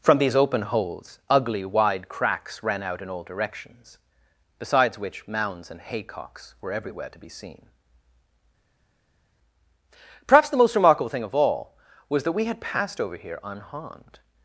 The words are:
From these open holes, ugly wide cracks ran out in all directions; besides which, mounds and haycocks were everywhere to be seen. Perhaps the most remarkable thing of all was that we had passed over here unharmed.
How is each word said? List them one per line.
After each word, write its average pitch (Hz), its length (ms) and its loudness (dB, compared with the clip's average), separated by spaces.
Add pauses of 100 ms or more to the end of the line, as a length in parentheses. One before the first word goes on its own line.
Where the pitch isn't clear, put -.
From 147 160 8
these 135 180 0
open 135 280 2
holes, 98 560 -6 (100)
ugly 120 340 2
wide 98 460 0
cracks - 540 -4
ran 104 180 -2
out 92 220 -8
in 92 60 -10
all 90 140 -8
directions; 104 760 -10 (580)
besides 127 400 2
which, 98 300 -10
mounds 101 420 -6
and 82 100 -14
haycocks - 800 -12
were - 120 -8
everywhere 87 380 -8
to - 100 -20
be 80 100 -18
seen. - 380 -18 (2500)
Perhaps 302 220 8
the 294 60 0
most 240 200 6
remarkable 160 320 6
thing 120 160 -4
of 104 100 -8
all 120 420 0 (320)
was 143 140 0
that 165 100 0
we 208 120 0
had 226 160 -6
passed - 400 -4
over 92 160 -4
here 82 260 -10
unharmed. 101 800 -14 (240)